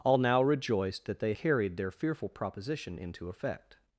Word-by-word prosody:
All 130 +1 +7
now 125 0 +6
rejoiced 125 -9 +2
that 105 - -5
they 110 -1 +1
carried 105 - +2
their 95 -2 -3
fearful 155 -6 -3
proposition 100 - -6
into 85 -1 -9
effect. 90 - -7
105 Hz, 165 wpm, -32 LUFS, 95-135 Hz, -, All